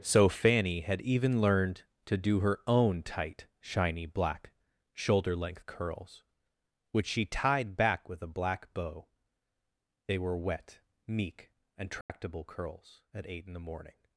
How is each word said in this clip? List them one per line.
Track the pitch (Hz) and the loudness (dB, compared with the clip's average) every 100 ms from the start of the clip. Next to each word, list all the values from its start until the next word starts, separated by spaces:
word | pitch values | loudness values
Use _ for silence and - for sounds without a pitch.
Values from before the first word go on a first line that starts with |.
So | - 110 98 | 6 6 6
Fanny | - 113 117 95 85 | 6 4 4 2 -2
had | 80 95 | -2 -4
even | 123 127 131 123 | 0 2 2 4
learned | 104 98 92 92 _ _ | 4 4 2 -2 _ _
to | - 101 | -4 0
do | 98 104 | 2 4
her | 101 98 | 2 0
own | - 120 117 87 | 2 4 4 0
tight, | - - 78 - - _ | -4 -6 -6 -8 -20 _
shiny, | - - 87 82 82 | -4 0 0 -2 -6
black, | - 82 76 - _ _ _ _ | -2 -2 -2 -12 _ _ _ _
shoulder | - - 101 92 | -6 2 2 2
length | 87 87 90 - | -4 -4 -8 -16
curls, | - 87 - - - _ _ _ _ _ _ _ | -8 -6 -6 -12 -20 _ _ _ _ _ _ _
which | 110 - | -2 0
she | - 110 | -4 -2
tied | - 135 139 110 95 | 0 0 0 -2 0
back | 110 92 - | 2 2 -6
with | 87 | -12
a | 85 | -8
black | 87 90 92 - | -4 -2 -2 -6
bow. | - 82 78 - _ _ _ _ _ _ _ _ _ - | -8 -8 -10 -18 _ _ _ _ _ _ _ _ _ -4
They | 95 | -2
were | 90 87 | -2 -2
wet, | 90 85 - - _ _ - | -2 -4 -8 -20 _ _ -6
meek, | 110 92 - - _ _ - | -4 -4 -8 -20 _ _ -12
and | 95 | -10
tractable | - - - 92 82 | -10 -12 -10 -10 -10
curls | 78 - 85 - - - _ | -10 -8 -8 -10 -20 -20 _
at | 104 92 | -14 -10
eight | 87 92 | -12 -10
in | |
the | 87 | -12
morning. | 85 80 80 _ _ | -8 -10 -12 _ _